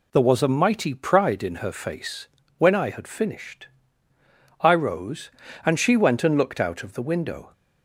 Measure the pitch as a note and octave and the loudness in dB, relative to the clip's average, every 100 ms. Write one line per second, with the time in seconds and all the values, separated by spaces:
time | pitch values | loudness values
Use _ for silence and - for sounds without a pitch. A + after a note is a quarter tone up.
0 | _ D3 B2 B2+ C#3+ C3+ F#3+ A3 D#3 B2+ | _ 2 4 4 2 2 0 0 -6 -8
1 | - F#3 F#3 G2 G2 E2+ G2+ - - D2+ | 2 2 2 -2 -6 -6 -8 -8 -10 -10
2 | - - - _ _ _ E3+ G3+ B2+ - | -12 -14 -18 _ _ _ 2 2 -4 -8
3 | - - G#3+ - - - - _ _ _ | -16 -6 -6 -6 -18 -20 -20 _ _ _
4 | _ _ _ _ _ _ D#3+ E3+ C3 E2+ | _ _ _ _ _ _ 4 4 0 -4
5 | F#2+ E3 - _ - - - E3 - A#3+ | -8 -12 -14 _ -20 -4 0 2 2 4
6 | F3 A#2+ E3 D3 C3+ - F#2 E2 F#2 - | 4 4 2 2 0 -2 -4 -4 -12 -10
7 | B2+ E3+ E3 C#2+ - _ _ _ | -4 -4 -4 -10 -16 _ _ _